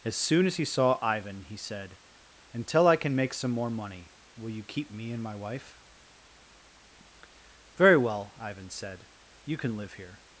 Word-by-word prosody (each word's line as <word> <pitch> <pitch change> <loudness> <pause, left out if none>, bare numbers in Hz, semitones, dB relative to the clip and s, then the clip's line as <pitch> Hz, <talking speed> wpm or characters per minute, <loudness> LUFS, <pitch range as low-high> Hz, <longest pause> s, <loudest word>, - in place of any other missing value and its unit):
As 115 -1 -4
soon 175 +4 +4
as 180 - -1
he 160 -4 -1
saw 130 -2 +3
Ivan 105 -3 -3
he 105 - -15
said, 100 -2 -10 0.6
"Until 155 +9 +3
I 165 - +9
can 150 -4 -2
make 130 -1 0
some 130 - -3
more 120 0 -2
money, 100 -6 -10 0.2
will 115 -1 -11
you 110 -1 -9
keep 145 +8 -7
me 110 +2 -10
and 120 -1 -7
my 110 -2 -8
wife?" 105 +6 -11 2.0
"Very 185 -1 +10
well," 105 -6 -2
Ivan 100 -4 -12
said. 95 -2 -10 0.4
"You 155 +2 -4
can 120 -8 -4
live 105 -3 -11
here." - - -17
115 Hz, 175 wpm, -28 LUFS, 105-130 Hz, 2.0 s, Very